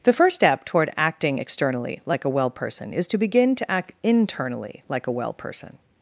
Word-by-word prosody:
The 245 - +7
first 355 +7 +5
step - - +4
toward 160 -3 +2
acting 155 -3 +1
externally 130 -4 -2
like 170 - -2
a 140 - 0
well 130 -2 +1
person - - -5
is 175 +1 -1
to 220 - 0
begin 245 +4 +4
to 235 - -4
act 185 -1 -1
internally 190 - 0
like 130 -2 -5
a - - 0
well 120 0 -4
person. - - -9
165 Hz, 200 wpm, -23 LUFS, -, -, The